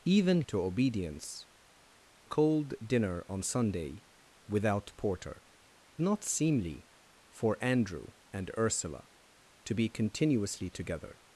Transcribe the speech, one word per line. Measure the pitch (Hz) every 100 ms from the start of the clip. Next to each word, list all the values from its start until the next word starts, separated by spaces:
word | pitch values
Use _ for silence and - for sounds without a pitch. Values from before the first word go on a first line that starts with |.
Even | - 202 185 180 143
to | 101
obedience, | 92 92 131 107 85 76 - - - - - - - - - -
cold | - - 156 156 143 -
dinner | 113 123 101 87 -
on | 95
Sunday | 92 123 113 92 76 90 - - - - -
without | 104 107 101 -
porter. | - 107 90 - - - - - - - -
'Not | 180 208
seemly | - - 156 139 85 67 - - - - -
for | - 110 104
Andrew | 123 127 95 80 - - -
and | 98 92 -
Ursula | 113 - 87 67 - - - - - -
to | - 107
be | 113
continuously | - 107 - 156 123 101 - 90
together.' | - 90 82 - - -